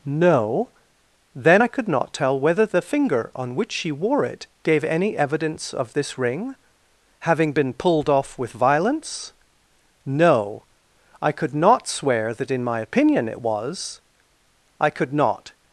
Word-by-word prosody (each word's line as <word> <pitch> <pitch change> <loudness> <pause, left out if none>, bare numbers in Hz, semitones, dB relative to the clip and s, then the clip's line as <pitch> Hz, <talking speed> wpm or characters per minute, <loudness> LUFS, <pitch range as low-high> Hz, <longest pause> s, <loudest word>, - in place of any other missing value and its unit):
No. 160 - +2 0.7
Then - - +7
I 245 - +6
could 250 -3 -5
not - - -1
tell 135 -2 0
whether 170 +10 +3
the 180 -4 0
finger 270 - -1
on 125 -1 -7
which 215 - -3
she 170 - -3
wore 205 - 0
it - - -9 0.2
gave 155 -2 +2
any 185 +7 -1
evidence 155 +2 -2
of 130 -4 -5
this 145 0 -3
ring 135 - -3 0.7
having 165 -2 +2
been 140 -4 0
pulled 160 -2 +1
off 135 -1 +1
with 120 -3 -6
violence? 215 - 0 0.7
No. 135 -8 +2 0.6
I 150 - +1
could 155 -1 -5
not 180 +12 +4
swear 120 -6 -1
that 135 +4 -7
in 130 -2 -1
my 115 -2 -2
opinion 260 - +2
it 110 - -9
was? 110 -3 -5 0.8
I - - +3
could - - -4
not. - - 0
150 Hz, 155 wpm, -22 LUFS, 130-180 Hz, 0.8 s, Then